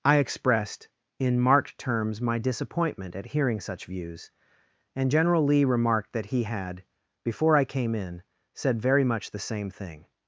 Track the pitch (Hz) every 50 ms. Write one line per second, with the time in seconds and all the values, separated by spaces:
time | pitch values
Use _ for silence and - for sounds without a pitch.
0 | _ 139 151 147 139 - - - - 131 120 110 107 - - - - _ _ _
1 | _ _ _ _ 135 127 123 123 123 127 135 143 135 - - - - 131 120 113
2 | 107 110 107 107 120 117 117 117 110 131 120 - - - - 170 170 156 - -
3 | 95 90 - 98 98 113 - 151 143 127 113 104 - - 95 - - - 92 92
4 | 85 85 85 80 - - _ _ _ _ _ _ _ _ _ _ _ _ _ 135
5 | 135 131 135 156 165 175 175 165 151 143 147 143 143 131 123 117 117 117 113 110
6 | 104 _ - 113 104 104 131 123 113 101 117 101 92 90 90 90 - _ _ _
7 | _ _ _ _ _ 120 110 - 160 160 156 147 139 - - 135 123 113 113 107
8 | 95 90 87 90 - _ _ _ _ _ _ - - 139 120 113 104 131 135 143
9 | 135 123 117 107 - - - 101 - - 117 104 104 98 - - 101 87 80 73
10 | 76 _ _ _ _